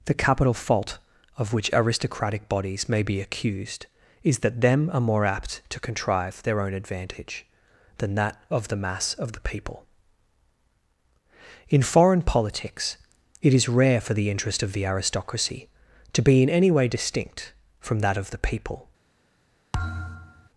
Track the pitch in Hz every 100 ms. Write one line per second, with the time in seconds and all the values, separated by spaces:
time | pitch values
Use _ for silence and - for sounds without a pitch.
0 | - - - 131 127 113 - 110 - -
1 | _ _ _ - 104 113 - - 113 117
2 | 117 - 107 104 - 98 95 95 - 110
3 | 101 98 95 - 120 98 - - - _
4 | _ _ 175 123 113 120 123 135 156 135
5 | 117 107 104 95 - - _ - - 110
6 | - 92 92 - - 107 98 95 95 92
7 | 92 - - - _ _ _ _ _ -
8 | 101 101 104 - _ 143 104 104 95 92
9 | - - 135 104 - 104 - - _ _
10 | _ _ _ _ _ _ _ _ _ _
11 | _ _ _ _ - - - 147 127 165
12 | 180 185 165 123 107 - - - - -
13 | _ _ _ - 147 127 120 120 131 120
14 | - 107 104 98 110 - 104 101 95 95
15 | 92 95 - 113 - 127 - _ _ _
16 | - - 123 131 131 170 185 151 123 117
17 | - 127 - - - _ _ _ - 110
18 | 101 98 98 - - 110 - - - _
19 | _ _ _ _ _ _ _ - - 87
20 | - 82 - - _